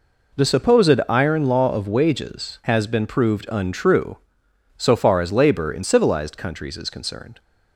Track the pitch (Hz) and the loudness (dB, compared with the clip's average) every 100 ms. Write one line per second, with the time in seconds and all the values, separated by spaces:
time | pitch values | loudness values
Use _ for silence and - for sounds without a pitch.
0 | _ _ _ - 139 135 233 240 170 131 | _ _ _ -2 0 2 4 4 6 4
1 | - 117 147 156 135 123 131 107 101 110 | 2 0 2 0 0 2 0 -2 -2 0
2 | 165 139 - - - - - 113 107 117 | 0 0 -8 -12 -16 -8 -2 -2 0 -4
3 | 107 - 113 104 - 107 92 - 185 139 | -2 0 0 0 -4 -4 -4 -2 2 2
4 | - - _ _ _ _ _ _ - 117 | 0 -14 _ _ _ _ _ _ 0 2
5 | 120 90 87 104 151 92 78 - - 247 | 4 2 0 2 2 2 -4 -6 0 2
6 | 156 80 76 - 92 80 73 85 85 - | 2 -2 -6 -10 -10 -10 -12 -10 -12 -10
7 | - - - 117 _ _ _ | -12 -14 -18 -20 _ _ _